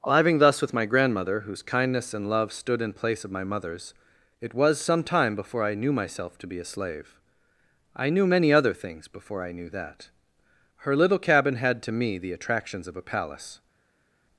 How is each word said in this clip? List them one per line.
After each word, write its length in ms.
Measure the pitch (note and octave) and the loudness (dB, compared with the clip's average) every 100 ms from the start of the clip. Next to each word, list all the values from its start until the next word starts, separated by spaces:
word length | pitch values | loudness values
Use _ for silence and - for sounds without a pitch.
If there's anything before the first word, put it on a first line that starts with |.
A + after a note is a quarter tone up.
LIVING 340 | - C#3+ E3 D#3+ | 4 4 6 6
thus 220 | D3 C#3 | 6 6
with 100 | C#3+ | -2
my 140 | B2 G#2+ | -2 2
grandmother, 540 | B2+ C3+ G2+ F2+ G#2 | 4 4 2 -2 -4
whose 200 | G#2 F#2+ | -6 -12
kindness 500 | - B2 C3 B2+ - | -4 -2 0 -2 -4
and 160 | G#2+ G2+ | -8 -2
love 220 | A2 G#2+ | 0 -2
stood 300 | - - A#2+ | -4 -4 -2
in 100 | A2+ | -2
place 320 | - A2+ A2 | -4 -4 -4
of 60 | G2 | -6
my 140 | F#2+ | -8
mother's, 500 | F#2+ G#2 F#2 E2+ - _ _ _ _ _ | -4 -6 -6 -10 -14 _ _ _ _ _
it 160 | A#2 | -10
was 260 | A#2 D3 C#3+ | 2 2 2
some, 220 | - E3+ | 2 0
time 320 | D#3 F3 B2 | 2 2 2
before 280 | G#2 G2 A#2+ | 0 -6 -2
I 120 | G#2 | -2
knew 180 | G#2 C3 | -2 -2
myself 460 | C3 F#2 - F2 _ | -2 -4 -8 -10 _
to 80 | F2 | -12
be 100 | F2+ | -10
a 80 | |
slave. 540 | E2+ - F#2+ D2+ - _ _ _ _ _ _ _ _ | -10 -8 -8 -8 -14 _ _ _ _ _ _ _ _
I 140 | - C3+ | -6 0
knew 160 | F3+ | 2
many 260 | F#3+ F3+ D#3 | 4 6 8
other 220 | D3 B2+ | 6 4
things 340 | F#2 F#2+ D#2+ - | -2 -10 -14 -18
before 360 | F#2+ - G2+ | -20 -10 -8
I 80 | F2+ | -8
knew 180 | F2 E2+ | -8 -10
that. 400 | F#2+ D#2 - - _ _ _ _ _ _ _ | -10 -10 -14 -20 _ _ _ _ _ _ _
Her 180 | C#3+ | -2
little 240 | C#3 F#3 G3 | 2 4 2
cabin 360 | - D3 C#3 | 4 4 4
had 280 | B2 B2+ A#2 | 0 -2 -2
to 80 | - | -4
me 260 | A2+ A#2+ F#2+ | -2 -2 -4
the 140 | F#2 | -6
attractions 560 | F2 - A2+ - G2 F2 | -8 -4 -4 -4 -12 -10
of 100 | F2 | -14
a 60 | |
palace. 580 | - G#2+ D#2+ C#2+ - - _ _ _ _ _ _ _ | -6 -6 -6 -12 -16 -20 _ _ _ _ _ _ _